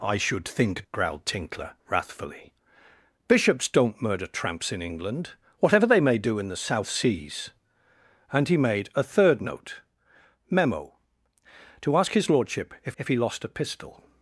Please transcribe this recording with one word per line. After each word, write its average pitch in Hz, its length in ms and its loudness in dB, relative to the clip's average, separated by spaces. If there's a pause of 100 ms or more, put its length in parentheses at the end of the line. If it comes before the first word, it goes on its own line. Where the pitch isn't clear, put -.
'I 101 160 0
should 101 300 -2
think!' 104 440 -2
growled 80 340 -4
Tinkler, - 500 -8 (140)
wrathfully. - 640 -6 (760)
'Bishops - 420 4
don't 123 320 2
murder 95 260 -2
tramps - 440 -6
in 95 100 -6
England, 87 500 -6 (280)
whatever 202 280 6
they 233 140 6
may 127 160 4
do 107 200 0
in 98 120 -6
the 90 80 -8
South 110 320 -2
Seas!' 82 640 -4 (840)
and 139 160 2
he 175 80 4
made 110 360 0
a 135 100 0
third 165 380 4
note, - 400 -10 (680)
'Memo. 117 460 0 (840)
To 147 160 0
ask 190 140 2
his - 180 0
lordship 131 440 0 (100)
if - 140 -10
if - 140 -8
he 131 80 2
lost 117 260 -2
a 107 60 -10
pistol.' - 540 -10 (180)